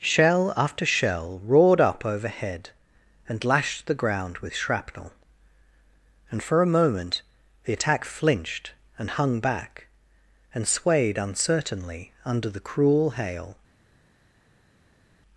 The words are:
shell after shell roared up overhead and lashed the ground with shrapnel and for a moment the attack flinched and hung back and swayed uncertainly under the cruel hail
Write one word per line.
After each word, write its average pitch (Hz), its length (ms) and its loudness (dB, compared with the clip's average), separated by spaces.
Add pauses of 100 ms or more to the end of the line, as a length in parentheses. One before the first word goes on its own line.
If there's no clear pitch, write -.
shell 180 540 4
after 143 260 0
shell 92 600 -2
roared 165 360 6
up 117 280 2
overhead 104 640 -6 (580)
and 113 160 -4
lashed 139 400 0
the 160 80 -2
ground 98 460 -4
with - 160 -10
shrapnel - 580 -6 (1200)
and 110 100 -4
for 160 200 2
a 175 140 4
moment 104 460 2 (440)
the 113 80 -2
attack 147 320 0
flinched - 680 -2 (220)
and 104 120 -6
hung 127 320 0
back 117 460 -6 (680)
and 110 120 -4
swayed 131 520 2
uncertainly 98 960 -4 (100)
under 120 260 -2
the 98 120 -8
cruel 147 480 2
hail 95 480 -8 (1800)